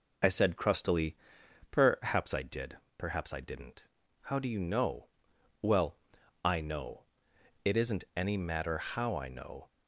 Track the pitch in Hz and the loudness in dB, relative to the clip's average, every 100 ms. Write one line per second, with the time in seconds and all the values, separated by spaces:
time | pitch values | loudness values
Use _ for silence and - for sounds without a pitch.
0 | _ _ 98 - 95 87 110 95 - 85 | _ _ 4 6 4 4 0 2 2 2
1 | 80 - - - - - - - 135 - | 0 -6 -20 -20 -20 -20 -6 4 4 4
2 | - 95 - 73 67 69 69 - _ - | 0 0 0 -4 -4 -8 -8 -12 _ -8
3 | 85 90 - 69 73 67 62 - - _ | -4 -4 -6 -10 -8 -10 -10 -18 -20 _
4 | _ _ - 139 131 110 87 107 110 64 | _ _ -6 -4 -2 -2 0 0 0 -2
5 | - _ _ _ _ _ 107 101 78 - | -12 _ _ _ _ _ 4 4 4 -4
6 | _ - _ _ 87 87 78 76 62 - | _ -20 _ _ -2 0 -2 -4 -6 -12
7 | _ _ _ _ _ _ 98 107 117 98 | _ _ _ _ _ _ 0 0 0 -2
8 | - - 95 101 87 80 80 80 - - | -4 -4 -2 -2 -2 -2 -2 -4 -4 -4
9 | 120 85 65 64 - 67 - _ | -2 -2 -4 -10 -12 -14 -16 _